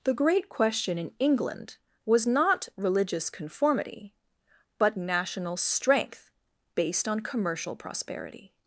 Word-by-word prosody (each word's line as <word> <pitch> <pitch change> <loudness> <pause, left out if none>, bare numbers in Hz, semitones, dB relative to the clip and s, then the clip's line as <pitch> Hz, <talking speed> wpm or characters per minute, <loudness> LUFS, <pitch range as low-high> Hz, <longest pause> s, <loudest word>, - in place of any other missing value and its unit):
The 260 - +2
great 335 +9 +2
question 220 -5 +1
in 170 -1 -6
England 275 -1 0 0.3
was 230 +1 +4
not 310 +10 +3
religious 190 -3 0
conformity 225 - -2 0.7
but 210 -1 +4
national 180 -1 -2
strength 265 +9 +1 0.5
based 170 +5 +1
on 215 0 -1
commercial 200 -7 -3
prosperity. - - -9
215 Hz, 110 wpm, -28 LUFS, 180-260 Hz, 0.7 s, was